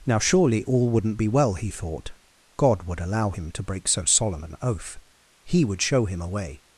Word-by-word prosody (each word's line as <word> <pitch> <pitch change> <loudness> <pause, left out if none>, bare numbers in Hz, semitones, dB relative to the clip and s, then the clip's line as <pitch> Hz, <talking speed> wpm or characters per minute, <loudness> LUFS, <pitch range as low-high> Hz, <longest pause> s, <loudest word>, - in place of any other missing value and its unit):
Now 120 -5 +2
surely 125 -4 +4
all 125 -2 +2
wouldn't 110 -2 0
be 110 -1 0
well, 135 0 +3
he 100 +4 -6
thought. 80 -7 -10 0.4
God 120 -10 +3
would 90 0 -8
allow 100 +4 -2
him 90 -4 -9
to - - -7
break 95 -1 -9
so - - +3
solemn 95 -9 +4
an 80 -3 -14
oath. - - -5 0.4
He 175 -3 +2
would 95 -3 -5
show 130 -5 +3
him 95 -3 -7
a 85 - -8
way. 95 -6 -8
105 Hz, 210 wpm, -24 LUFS, 90-120 Hz, 0.4 s, surely